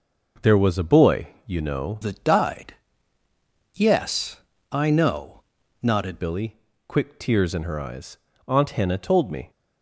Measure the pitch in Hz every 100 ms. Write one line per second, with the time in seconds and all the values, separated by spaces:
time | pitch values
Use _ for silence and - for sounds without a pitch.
0 | _ _ _ - 113 104 98 90 82 151
1 | 120 69 - _ - 85 76 69 71 107
2 | 104 95 - 170 85 - - - _ _
3 | _ _ _ _ _ _ _ - 214 143
4 | - - - - _ _ _ 139 151 151
5 | 156 73 71 - _ _ _ _ 120 104
6 | 95 85 85 87 110 _ _ _ - 147
7 | - _ - 107 90 87 82 76 67 62
8 | - - _ _ - 131 143 - 92 92
9 | - 185 113 69 - _ _ _